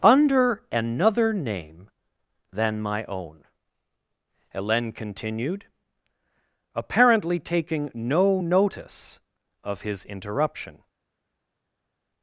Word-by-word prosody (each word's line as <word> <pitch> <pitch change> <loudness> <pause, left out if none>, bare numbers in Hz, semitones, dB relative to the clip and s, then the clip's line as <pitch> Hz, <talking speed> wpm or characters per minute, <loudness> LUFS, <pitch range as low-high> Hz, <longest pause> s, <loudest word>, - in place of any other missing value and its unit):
"Under 255 -3 +6
another 185 - +2
name 100 - -6 0.6
than 110 +1 -1
my 105 +1 -3
own," 80 -6 -9 1.1
Hélène 110 +3 -1
continued, 110 - -5 1.1
apparently 220 -8 +4
taking 160 -3 -2
no 175 +12 +2
notice 185 +3 -1 0.4
of 100 -1 -6
his 105 -3 -5
interruption. 105 +10 -4
120 Hz, 75 wpm, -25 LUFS, -, 1.1 s, Under